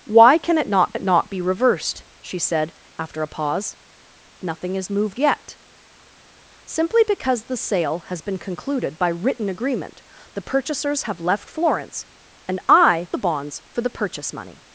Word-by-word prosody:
"Why 230 +6 +10
can 335 0 +1
it 310 - +1
not 190 -3 +3
it - - -6
not 185 +2 +3
be 190 -2 -4
reversed?" 185 +8 +1 0.2
she 180 - -7
said, 160 -1 0 0.3
after 155 -1 -5
a - - -2
pause. 155 +6 -3 0.6
"Nothing 180 +1 -5
is 190 0 -4
moved 205 +2 -2
yet." 295 +1 +1 1.1
"Simply 330 +9 +3
because 260 - 0
the 255 0 -4
sale 175 -6 -1
has 180 -3 -6
been 195 +1 -5
concluded 190 - -5
by 180 - +2
written 205 +5 -2
agreement; 240 +9 -4 0.3
the - - -5
purchasers 285 +1 -1
have 205 -6 -6
left 180 +5 -1
Florence, 325 +1 -1 0.4
and 185 0 -3
I 170 +1 +7
the - - -1
bonds 145 -5 -3
for 240 - -3
the 250 - -1
purchase - - -5
money." - - -13
195 Hz, 165 wpm, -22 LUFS, 175-255 Hz, 1.1 s, Why